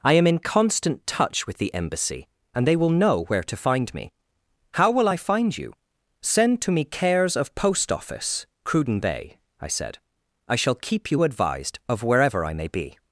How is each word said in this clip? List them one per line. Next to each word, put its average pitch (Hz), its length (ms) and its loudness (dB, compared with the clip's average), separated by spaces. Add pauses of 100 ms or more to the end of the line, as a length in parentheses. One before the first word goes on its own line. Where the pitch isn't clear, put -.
I 143 100 6
am 170 140 6
in 170 120 4
constant - 640 0
touch - 420 -2
with - 100 -10
the 101 160 -2
Embassy 78 540 -6 (280)
and 123 120 2
they 165 100 4
will 165 120 2
know 165 360 2
where 98 180 0
to - 140 -8
find 131 380 0
me. - 160 -10 (600)
How 196 180 4
will 240 180 2
I 180 80 2
find 208 420 -2
you?" 60 160 -12 (480)
"Send 233 400 2
to 185 100 0
me 160 120 2
cares 180 520 0
of 131 200 -2
Post - 360 0
office, - 540 -6 (180)
Cruden 123 360 0
Bay," 73 380 -4 (240)
I 78 60 -10
said, - 320 -6 (480)
"I 120 80 0
shall 123 200 0
keep - 360 -4
you 156 120 2
advised 80 640 -2
of 117 160 -2
wherever 120 400 2
I 78 100 -4
may 80 140 -4
be." 80 300 -6 (140)